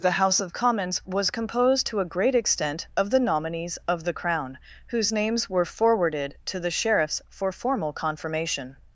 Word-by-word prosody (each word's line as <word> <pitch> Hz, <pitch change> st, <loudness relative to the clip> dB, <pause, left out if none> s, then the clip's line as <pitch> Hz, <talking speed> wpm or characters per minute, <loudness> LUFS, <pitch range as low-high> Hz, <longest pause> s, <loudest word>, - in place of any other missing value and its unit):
The 180 Hz, -1 st, +3 dB
House 190 Hz, 0 st, +5 dB
of 195 Hz, -4 st, -4 dB
Commons 205 Hz, -7 st, +1 dB
was 190 Hz, 0 st, +1 dB
composed 245 Hz, +3 st, +2 dB
to 215 Hz, -, -2 dB
a 190 Hz, -, +1 dB
great 185 Hz, +9 st, +1 dB
extent 165 Hz, -10 st, +1 dB
of 195 Hz, -, +1 dB
the 260 Hz, -, +5 dB
nominees 165 Hz, -6 st, -1 dB
of 175 Hz, -1 st, 0 dB
the 175 Hz, 0 st, -1 dB
Crown, 155 Hz, -7 st, -3 dB, 0.3 s
whose 225 Hz, -2 st, +1 dB
names 220 Hz, +2 st, +1 dB
were 180 Hz, -2 st, +1 dB
forwarded 170 Hz, -11 st, +1 dB
to 185 Hz, -, -4 dB
the 175 Hz, 0 st, -2 dB
sheriffs 170 Hz, -5 st, +2 dB
for 195 Hz, -1 st, -3 dB
formal 215 Hz, -, -2 dB
confirmation. 155 Hz, -3 st, -3 dB
185 Hz, 175 wpm, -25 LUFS, 160-225 Hz, 0.3 s, House